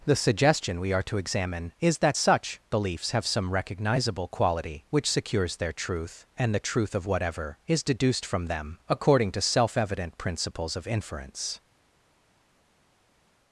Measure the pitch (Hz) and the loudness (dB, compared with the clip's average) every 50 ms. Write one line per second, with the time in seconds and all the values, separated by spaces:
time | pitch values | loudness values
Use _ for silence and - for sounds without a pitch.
0 | - - 135 - - 139 110 92 139 147 156 - - - 90 87 92 95 92 95 | 4 4 2 4 4 2 4 6 4 4 4 2 -2 -4 -4 -2 0 0 0 0
1 | 95 - - 101 87 - - 107 92 92 87 85 85 82 - _ 170 170 156 - | 0 0 -4 -4 -2 -2 -2 -2 -2 -2 -4 -6 -8 -8 -6 _ 2 2 2 4
2 | - 151 131 - - 202 175 120 - - - - _ _ - 110 104 95 85 80 | 2 2 2 2 4 4 4 4 2 -6 -12 -12 _ _ -2 0 0 0 -2 -4
3 | - - - 113 - - - 110 95 90 92 95 - - 101 90 107 107 117 131 | -4 0 0 0 0 0 -2 0 0 0 0 -2 -2 -4 -6 -4 0 0 0 2
4 | 123 120 92 95 90 - - - 110 90 85 82 - 82 76 73 _ _ - 147 | 0 0 -2 -4 -6 -6 0 2 2 2 2 0 -2 -6 -10 -12 _ _ 0 0
5 | - - - 147 - - - 104 90 85 - - 87 82 76 - - - 92 82 | 2 2 0 0 -2 0 0 0 0 0 -2 -4 -4 -4 -4 -6 -4 -4 -4 -4
6 | 80 85 - - - _ _ - 131 113 104 98 - - - 127 107 - - 101 | -4 -8 -10 -18 -20 _ _ -2 0 2 2 0 -2 0 0 0 0 2 -2 -4
7 | 87 101 95 90 95 85 80 - 78 73 71 _ _ - 165 151 - - 131 - | -2 0 0 0 0 -2 -2 -4 -8 -8 -10 _ _ 0 0 0 2 0 0 4
8 | 135 127 123 - - - - 92 87 82 85 78 76 76 82 - _ - 147 - | 4 2 2 2 -2 -2 -2 -2 0 -2 -4 -4 -4 -8 -12 -14 _ -4 -4 2
9 | - 151 143 127 113 95 - 101 - - - 131 120 110 - 123 110 95 98 - | 4 4 6 6 4 0 0 -2 -2 2 4 2 2 2 2 0 0 0 -2 -4
10 | 90 82 - - - 95 85 - - - - - 85 80 - 90 80 95 113 107 | -6 -8 -8 -6 -6 -4 -4 -4 -6 -6 -4 -6 -6 -4 -4 -6 -4 -2 -4 -4
11 | - - 85 71 67 67 - - - - - - _ _ _ _ _ _ _ _ | -4 -4 -10 -10 -10 -12 -10 -8 -8 -6 -8 -10 _ _ _ _ _ _ _ _
12 | _ _ _ _ _ _ _ _ _ _ _ _ _ _ _ _ _ _ _ _ | _ _ _ _ _ _ _ _ _ _ _ _ _ _ _ _ _ _ _ _
13 | _ _ _ _ _ _ _ _ _ _ | _ _ _ _ _ _ _ _ _ _